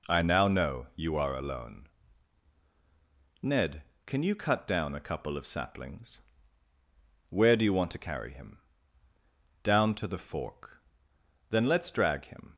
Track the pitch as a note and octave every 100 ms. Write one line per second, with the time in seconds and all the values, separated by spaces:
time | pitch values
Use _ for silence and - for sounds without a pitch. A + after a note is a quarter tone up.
0 | - E2+ E2+ F2+ G2 F#2+ D#2+ B1+ B1 -
1 | D#2+ D2+ C#2+ C2+ C#2 B1+ A#1 G1+ - _
2 | _ _ _ _ _ _ _ _ _ _
3 | _ _ _ _ C3 C#3 E2 D2 - _
4 | - C3+ E3+ G#3 - B2+ - F2+ D2+ C#2+
5 | - E2 D2 D2 - - A#1+ - C2 D2+
6 | A#2 - _ _ _ _ _ _ _ _
7 | _ _ _ F2+ A2+ A#2 G#2+ F#2 F2 -
8 | - C2+ A1+ C2+ A1 - _ _ _ _
9 | _ _ _ _ _ _ G2+ G#2 G#2+ G#2+
10 | F#2+ F2+ - D#2 A#1 - - - _ _
11 | _ _ _ _ _ A2 A#2+ E3+ - -
12 | F2 C#2+ - - -